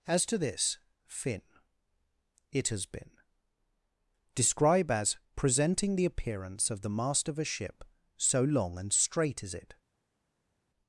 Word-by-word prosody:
As 175 +1 +3
to 230 - 0
this 410 - 0 0.2
fin, - - -6 1.1
it 135 -2 0
has 105 -5 -4
been - - -17 1.2
describe 150 - +4
as 105 -2 +1 0.2
presenting 155 +9 +2
the 180 -1 +2
appearance 105 - -3
of 105 -4 -8
the 105 - -6
mast 125 +9 0
of 160 -2 -5
a 155 - -2
ship, 145 - -6 0.3
so 125 +7 +4
long 125 -11 0
and 100 +3 -9
straight 150 +1 +2
is 100 - -8
it. - - -15
135 Hz, 130 wpm, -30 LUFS, 105-165 Hz, 1.2 s, describe